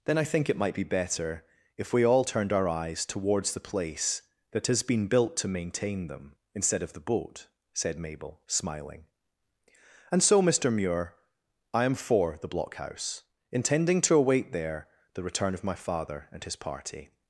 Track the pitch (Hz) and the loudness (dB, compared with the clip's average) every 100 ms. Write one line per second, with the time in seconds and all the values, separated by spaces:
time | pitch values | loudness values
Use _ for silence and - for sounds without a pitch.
0 | - 156 147 160 139 - 101 98 87 95 | 2 0 2 2 2 2 0 0 0 0
1 | 90 - 80 85 _ _ _ - 101 123 | 0 -2 -4 -6 _ _ _ -10 0 4
2 | 117 131 131 113 101 98 92 82 82 82 | 6 6 4 0 2 2 2 -2 -4 -6
3 | - 101 98 101 92 - - 101 82 76 | -6 -2 2 2 0 -6 -4 -4 -4 -4
4 | - - _ _ _ 113 - 123 - 117 | -4 -4 _ _ _ -4 0 0 2 0
5 | 101 123 117 - 104 92 87 - 104 98 | 4 2 2 -2 -4 -4 -6 -6 -4 -4
6 | 85 67 69 _ _ 101 - 95 82 - | -8 -10 -16 _ _ -4 -2 -2 -4 -8
7 | 80 110 - - - _ _ - 90 78 | -2 -2 -2 -14 -20 _ _ -6 -4 -4
8 | 80 76 73 82 _ - 92 76 73 73 | -8 -10 -14 -14 _ -4 -4 -8 -10 -16
9 | 80 _ _ _ _ _ _ _ - - | -20 _ _ _ _ _ _ _ -20 -20
10 | - 180 - 202 180 - 127 110 95 87 | -2 2 6 6 6 4 2 2 2 0
11 | 87 _ _ _ _ _ _ 117 127 131 | -4 _ _ _ _ _ _ 0 2 0
12 | - 113 82 78 82 85 - - 69 - | 2 4 4 -2 -6 -4 -6 -8 -10 -8
13 | - - _ _ _ 127 120 147 170 180 | -10 -10 _ _ _ -4 0 2 4 2
14 | - 160 131 131 - 87 80 78 - _ | 6 6 6 2 0 -4 -4 -6 -10 _
15 | _ - 90 - 98 92 98 87 - 85 | _ -8 -6 -2 -2 -2 -4 -4 -4 -4
16 | 78 73 - 82 82 - - 69 - 71 | -4 -10 -12 -14 -12 -8 -8 -8 -10 -12
17 | 71 _ | -16 _